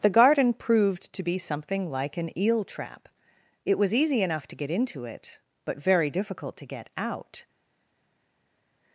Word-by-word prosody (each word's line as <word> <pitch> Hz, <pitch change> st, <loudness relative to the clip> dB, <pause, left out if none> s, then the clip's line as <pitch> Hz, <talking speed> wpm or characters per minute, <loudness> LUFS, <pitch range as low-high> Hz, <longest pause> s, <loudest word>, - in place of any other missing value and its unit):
The 210 Hz, -, +6 dB
garden 245 Hz, +3 st, +7 dB
proved 205 Hz, -6 st, +1 dB
to 190 Hz, -, -4 dB
be 175 Hz, +1 st, -1 dB
something 175 Hz, +3 st, -3 dB
like 135 Hz, +2 st, -4 dB
an 165 Hz, -2 st, -5 dB
eel 220 Hz, +3 st, +2 dB
trap -, -, -11 dB, 0.6 s
it 200 Hz, -, +3 dB
was 205 Hz, 0 st, +2 dB
easy 270 Hz, -4 st, +3 dB
enough 160 Hz, -5 st, -2 dB
to -, -, -10 dB
get 145 Hz, 0 st, -5 dB
into 175 Hz, -, -1 dB
it, 115 Hz, -, -11 dB, 0.3 s
but -, -, -4 dB
very 165 Hz, 0 st, +3 dB
difficult 195 Hz, +5 st, -5 dB
to -, -, -11 dB
get -, -, -10 dB
out. -, -, -6 dB
190 Hz, 160 wpm, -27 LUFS, 160-225 Hz, 0.6 s, garden